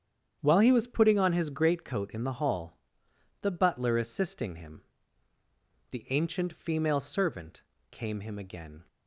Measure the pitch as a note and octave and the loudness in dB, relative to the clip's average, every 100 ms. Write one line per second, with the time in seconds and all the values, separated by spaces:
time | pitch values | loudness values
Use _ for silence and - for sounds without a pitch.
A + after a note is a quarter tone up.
0 | _ _ _ _ C#3 F3 A3+ B3+ B3 - | _ _ _ _ 2 6 6 4 2 4
1 | G#3+ G#3 F#3 E3+ D#3 C#3 D#3+ E3+ - A2+ | 4 6 4 2 0 2 2 2 -4 -4
2 | G2 A2 B2 B2+ D3 F#2 F2+ _ _ _ | -4 -4 -4 -2 0 0 -4 _ _ _
3 | _ _ _ _ G3+ F3 F3+ C#3 B2 A#2 | _ _ _ _ -6 0 0 2 0 0
4 | A2+ - F#3+ - G2+ E2 D#2+ D#2 _ _ | 0 -4 -4 -4 -6 -6 -12 -16 _ _
5 | _ _ _ _ _ _ _ _ _ B2 | _ _ _ _ _ _ _ _ _ -12
6 | - C3+ E3 - F3+ - - D#3 D#3 C#3+ | -4 -2 -2 -2 -4 -6 -4 0 0 0
7 | - - F#3 F#2+ D#2+ - _ _ _ - | -2 -2 -2 -2 -14 -18 _ _ _ -8
8 | A2+ G#2+ G#2+ G2+ F#2+ F2+ D#2+ D#2 - _ | -6 -6 -6 -10 -10 -12 -14 -16 -20 _